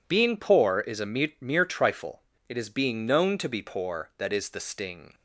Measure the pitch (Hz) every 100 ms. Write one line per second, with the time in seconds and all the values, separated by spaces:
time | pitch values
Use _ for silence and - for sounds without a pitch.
0 | _ 190 233 214 - 185 107 95 - 104
1 | 104 120 151 _ 123 160 180 - 120 -
2 | 78 - _ _ _ 120 107 135 135 113
3 | 113 143 185 202 156 113 - 98 92 82
4 | 73 - 98 101 95 98 - - 95 87
5 | - _